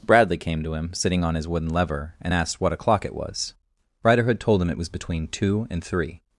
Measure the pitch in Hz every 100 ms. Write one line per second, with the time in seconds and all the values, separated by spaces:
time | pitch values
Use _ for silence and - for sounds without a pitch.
0 | - 113 104 85 - 80 80 80 85 87
1 | 95 90 85 82 78 85 80 82 87 73
2 | 76 - 90 87 80 - 92 76 - 104
3 | - - - - - _ _ _ _ _
4 | 113 120 117 113 - 101 87 73 85 -
5 | - 82 80 - 98 104 117 85 - 90
6 | 71 80 _